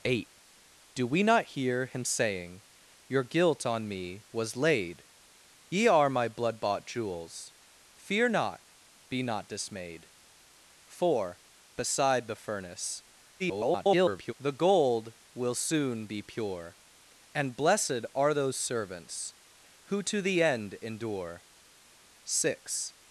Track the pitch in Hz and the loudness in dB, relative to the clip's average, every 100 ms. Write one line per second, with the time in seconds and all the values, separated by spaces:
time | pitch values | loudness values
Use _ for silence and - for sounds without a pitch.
0 | 127 123 - - - - - - - - | 0 0 -2 -18 -20 -20 -20 -20 -10 -2
1 | 120 160 208 226 - - 127 123 127 131 | 2 4 6 4 2 -2 0 0 -2 -4
2 | 120 - 113 95 87 90 - - - - | -4 0 0 0 -8 -14 -20 -20 -20 -20
3 | - 127 123 160 175 143 127 113 107 95 | -2 -2 2 4 4 4 -2 -2 -2 -4
4 | 90 98 - 113 113 120 156 135 87 85 | -6 -10 -6 -4 -4 2 2 2 0 -10
5 | - - - - - - - 180 226 165 | -18 -20 -20 -20 -20 -20 -4 2 6 6
6 | 143 127 117 113 117 113 104 95 - 120 | 4 2 -2 0 -4 0 -2 -2 -4 -6
7 | 107 87 82 - - - - - - - | -4 -6 -8 -14 -16 -20 -20 -20 -20 -20
8 | - 202 240 190 110 85 - - - - | -4 2 2 2 0 -4 -18 -20 -20 -20
9 | - 131 127 104 92 104 - 101 87 82 | -6 -4 -2 -4 -6 -10 -8 -8 -10 -12
10 | 82 - - - - - - - - - | -18 -20 -20 -20 -20 -20 -20 -20 -20 -2
11 | 180 131 92 87 - - - - 120 - | 2 2 -2 -8 -20 -20 -14 -6 -4 2
12 | 135 127 113 107 - 101 90 90 - - | 2 2 0 -8 -6 -6 -6 -10 -8 -10
13 | - - - - 180 202 240 190 190 175 | -14 -20 -20 -4 -4 0 0 2 4 4
14 | 180 92 - - 135 135 170 196 135 117 | 4 0 -8 -6 -6 2 4 6 4 2
15 | 113 - - 120 123 120 - 160 139 113 | -4 -18 -16 -4 -2 -2 0 0 0 -2
16 | 107 107 - - 104 90 85 - - - | -4 -8 -6 -6 -4 -6 -10 -18 -20 -20
17 | - - - 147 139 120 151 208 - 127 | -20 -20 -8 -4 -4 2 2 4 2 -2
18 | 110 131 147 147 135 - - 120 95 90 | -4 0 2 2 0 -2 -4 -4 -4 -10
19 | 82 - - - - - - - - 202 | -12 -12 -12 -14 -20 -20 -20 -20 -6 -4
20 | 190 208 190 180 160 120 101 98 113 110 | -2 0 2 4 4 2 -4 -8 -10 -6
21 | 113 98 87 85 - - - - - - | -4 -4 -6 -10 -18 -20 -20 -20 -20 -20
22 | - - - - 151 - - - - - | -20 -18 -4 0 0 -2 -6 -6 -6 -12
23 | - | -20